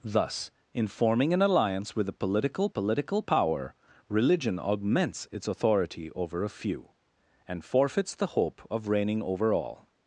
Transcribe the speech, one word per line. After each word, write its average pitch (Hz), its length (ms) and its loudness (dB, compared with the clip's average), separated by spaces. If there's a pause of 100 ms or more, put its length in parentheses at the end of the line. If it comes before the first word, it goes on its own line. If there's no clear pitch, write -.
Thus, 104 480 -2 (220)
in 117 140 0
forming 120 460 2
an 180 80 2
alliance 110 540 2
with 101 140 0
a - 40 -8
political 107 560 0
political 117 540 -2
power, 80 540 0 (340)
religion 117 500 2
augments 104 720 -2
its - 160 -6
authority 95 640 0
over 87 320 -4
a 104 60 -2
few, 82 420 -6 (560)
and 90 180 -6
forfeits 139 500 0
the 202 120 0
hope - 420 0
of 107 200 -4
reigning 104 340 2
over 101 300 0
all. 69 340 -4 (200)